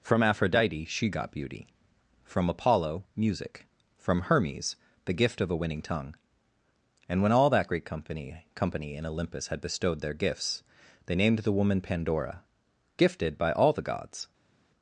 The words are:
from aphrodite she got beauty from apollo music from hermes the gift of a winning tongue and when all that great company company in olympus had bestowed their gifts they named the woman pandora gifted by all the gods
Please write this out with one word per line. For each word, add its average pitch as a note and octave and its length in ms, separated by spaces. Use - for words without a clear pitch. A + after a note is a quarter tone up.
from A#2 220
aphrodite G#2 600
she - 240
got - 220
beauty - 360
from F2+ 260
apollo E2+ 540
music - 520
from F2+ 240
hermes F#2 540
the F#2+ 80
gift A#2 260
of F2+ 120
a F2 40
winning D#2+ 260
tongue D2+ 340
and F#2 120
when G#2 120
all C3+ 160
that A2+ 200
great E2+ 180
company D#2 600
company D2+ 400
in D#2+ 100
olympus D#2+ 420
had D2+ 140
bestowed E2 400
their D2+ 120
gifts - 500
they F2+ 100
named A2 240
the G#2+ 140
woman G2+ 260
pandora E2 640
gifted F2 400
by E2 160
all C3+ 180
the - 160
gods - 400